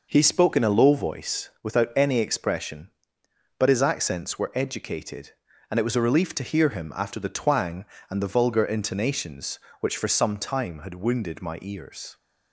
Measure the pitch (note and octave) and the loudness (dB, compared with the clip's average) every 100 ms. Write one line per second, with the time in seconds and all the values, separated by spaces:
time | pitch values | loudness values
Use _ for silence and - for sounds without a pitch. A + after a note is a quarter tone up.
0 | _ C#3 D#3 - F3+ C#3 A2+ G#2 C#3 C#3+ | _ 4 4 4 4 4 4 6 6 6
1 | F2 - - - - _ A2 A#2+ A#2 - | -2 -6 -8 -8 -10 _ 0 2 2 2
2 | C#3+ B2+ G#2+ - G#2+ E2+ - D2+ F2+ _ | 2 2 0 -2 -2 -2 -4 -12 -16 _
3 | _ _ _ _ _ _ C3 B2 C#3 - | _ _ _ _ _ _ 4 4 2 0
4 | - F2+ E2 - G2+ B2+ C3+ A#2 - E2 | -2 -4 -6 -4 -4 -2 -4 -8 -6 -8
5 | - C2 C#2+ _ _ _ _ A2+ A2 A#2+ | -6 -12 -14 _ _ _ _ 0 2 2
6 | A#2 C#3+ F3+ - B2+ D#3 D#3 G2 D#2+ - | 4 4 2 -4 -2 2 2 0 -8 -6
7 | G2+ A2 F#2+ - - C#3 F2 F2 - - | -6 -4 -6 -2 0 2 0 -6 -12 -20
8 | - G2 F#2+ B2 B2 A2 G#2 G#2+ G2 G2 | -6 -2 0 2 2 2 0 -2 -2 -2
9 | A#2+ C#3 D#2+ C#2 - - - - G#2 - | -2 -2 -8 -10 -12 -12 -18 -6 -4 -2
10 | G#2+ - A#2 G#2 - C3+ G#2+ D#2 E2+ F2+ | -2 0 0 -2 -4 -4 -4 -8 -10 -4
11 | G#2 B2 F2+ D#2+ E2+ D#2+ G2 G2 D2 - | 0 0 -2 -6 -6 -6 -8 -10 -10 -14
12 | - - _ _ _ | -16 -18 _ _ _